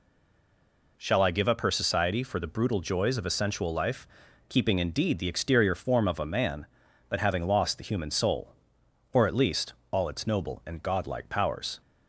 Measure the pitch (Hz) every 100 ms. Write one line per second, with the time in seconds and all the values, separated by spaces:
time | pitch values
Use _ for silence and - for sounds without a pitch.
0 | _ _ _ _ _ _ _ _ _ _
1 | - 101 95 87 101 113 101 - - 87
2 | 87 110 131 92 80 - 123 104 - 90
3 | 107 131 87 - 104 - 85 80 92 127
4 | - - - _ _ 127 113 92 85 82
5 | 185 92 87 - - 127 101 87 - 123
6 | 101 82 76 101 113 73 - _ _ _
7 | _ 101 104 90 87 101 87 - - 101
8 | 76 - 107 69 - _ _ _ _ _
9 | _ 127 101 107 120 76 - - _ 95
10 | 82 71 - 104 76 64 - 82 92 92
11 | 76 60 - - 92 - - - _ _